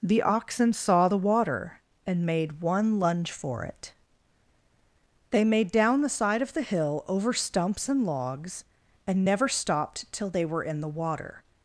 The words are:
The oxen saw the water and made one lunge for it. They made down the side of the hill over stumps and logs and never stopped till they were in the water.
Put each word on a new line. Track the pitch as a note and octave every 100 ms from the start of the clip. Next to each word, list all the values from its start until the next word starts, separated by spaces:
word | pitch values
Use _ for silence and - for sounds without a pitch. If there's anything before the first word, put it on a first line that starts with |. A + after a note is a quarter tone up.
The | F3+ A3
oxen | - A3 - - A#3
saw | - - F3 F3+
the | G3+
water | G3 A3+ F#3+ A2+ E3+ - _ _ -
and | F3+ E3+
made | E3 D#3+ D3+
one | E3+ F#3+ A3 G#3
lunge | F3 F3 E3+
for | - C#3+ A#2+
it. | - - - _ _ _ _ _ _ _ _ _ _ _ _ _ _
They | A3
made | G#3+ G#3+ G3
down | A3 A3 C4+
the | D4
side | - G#3 A3
of | C4
the | E4
hill | C4 F#3 D3+ D3 -
over | F#3+ A3
stumps | B3 - F#3+ F3 G#3 -
and | C#4 G#3
logs | C#3 B2+ C3+ F3 - - _ _ _ -
and | F#3+
never | F#3+ G3+ C4
stopped | - - D3+ D3+ - -
till | - G#3
they | F3+
were | E3 E3
in | - D3+
the | D3+
water. | D3+ E3 D#3 - - _ _